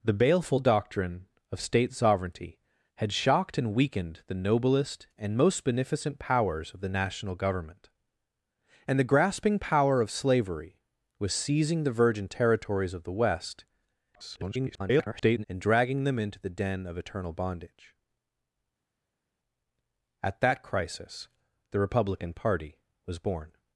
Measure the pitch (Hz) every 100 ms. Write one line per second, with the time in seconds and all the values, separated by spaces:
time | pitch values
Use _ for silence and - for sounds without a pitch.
0 | 107 104 123 180 - - 131 107 - -
1 | 90 87 92 _ _ 98 - 117 123 -
2 | 117 98 90 - 82 - _ _ _ -
3 | 107 - 135 147 190 - 117 104 143 101
4 | 85 82 _ 95 95 117 127 135 143 -
5 | - _ 104 110 170 - - 120 131 151
6 | 147 139 - 127 101 80 78 92 95 95
7 | 95 - 101 87 98 92 78 78 _ _
8 | _ _ _ _ _ _ _ _ - 135
9 | 123 139 185 - 214 202 - 156 139 131
10 | 107 - 135 127 95 80 82 _ _ _
11 | _ _ 101 - - 147 151 165 143 113
12 | 117 107 95 - 120 110 - 98 95 90
13 | 87 95 117 85 - - _ _ _ _
14 | _ _ - - 92 127 131 - 98 135
15 | 131 - 113 117 107 92 104 113 123 139
16 | 139 127 104 - 98 87 98 95 92 87
17 | - 101 90 80 92 87 82 _ - _
18 | _ _ _ _ _ _ _ _ _ _
19 | _ _ _ _ _ _ _ _ _ _
20 | _ _ 98 - 127 135 - 98 85 -
21 | - - - _ _ _ _ 104 98 123
22 | 98 95 85 - 113 90 76 _ _ _
23 | - 87 104 85 82 _ _